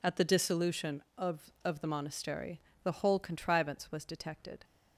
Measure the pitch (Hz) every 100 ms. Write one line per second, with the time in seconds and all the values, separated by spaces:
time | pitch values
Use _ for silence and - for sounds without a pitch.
0 | 180 - 170 185 - 170 175 165 160 143
1 | _ - 180 160 - _ 185 151 160 147
2 | 147 - - 147 - 165 _ _ 185 160
3 | 202 196 - 165 - 170 151 - - 156
4 | - 165 156 156 - - - _ _